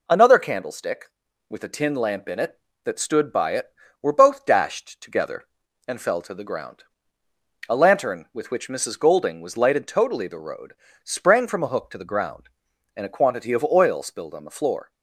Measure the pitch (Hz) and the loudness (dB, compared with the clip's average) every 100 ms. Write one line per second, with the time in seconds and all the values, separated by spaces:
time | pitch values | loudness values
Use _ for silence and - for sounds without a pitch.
0 | - 175 240 233 - 101 78 - 87 117 | 2 6 8 8 4 -6 -8 -10 -8 -8
1 | - _ _ _ _ 107 104 - 147 139 | -12 _ _ _ _ -12 -12 -4 -4 -2
2 | 110 98 92 90 156 _ _ _ - 107 | -2 -4 -6 -6 -6 _ _ _ -10 -8
3 | - 151 143 104 82 107 - _ _ _ | 0 0 0 -2 -2 -4 -6 _ _ _
4 | 143 147 269 269 - 104 76 - - - | -2 6 6 4 2 2 2 -8 -16 -20
5 | - 107 78 55 _ _ _ _ - 123 | -6 -4 -4 -8 _ _ _ _ -12 -8
6 | 117 87 - 95 101 85 64 - _ _ | -4 -6 -8 -14 -10 -10 -10 -18 _ _
7 | _ _ _ _ _ _ - 123 175 - | _ _ _ _ _ _ -4 4 4 4
8 | 120 87 78 117 - 120 - 131 120 107 | -2 -8 -10 -14 -8 -8 -8 -8 -8 2
9 | 151 185 104 82 87 117 123 143 - 190 | 4 4 0 -6 -12 0 2 2 -2 -2
10 | 247 160 90 82 78 64 - _ _ _ | 0 -2 -8 -10 -14 -14 -16 _ _ _
11 | - - 180 233 240 196 135 123 - 101 | -12 0 4 4 2 -4 -4 -4 -6 -16
12 | 92 101 85 - _ _ _ _ _ - | -6 -4 -4 -10 _ _ _ _ _ -10
13 | 98 - 135 120 110 120 151 175 165 76 | -10 2 0 2 -2 -2 2 4 4 0
14 | - - 82 78 76 - 143 92 - _ | -10 -12 -14 -14 -16 -6 -4 -4 -10 _